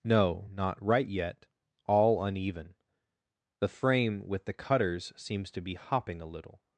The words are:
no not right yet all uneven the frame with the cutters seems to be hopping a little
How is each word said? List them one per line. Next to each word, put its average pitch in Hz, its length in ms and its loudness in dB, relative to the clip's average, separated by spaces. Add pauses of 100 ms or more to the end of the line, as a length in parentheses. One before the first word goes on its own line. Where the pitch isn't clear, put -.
no 98 460 4
not 95 340 -4
right 120 240 2
yet 90 400 -6 (380)
all 104 380 4
uneven 95 520 -4 (840)
the 101 100 0
frame 117 580 0
with 95 180 -4
the 101 80 -6
cutters 92 640 0
seems 101 340 -6
to 95 100 -6
be 90 140 -6
hopping 87 460 -4
a 82 60 -12
little 80 340 -14 (160)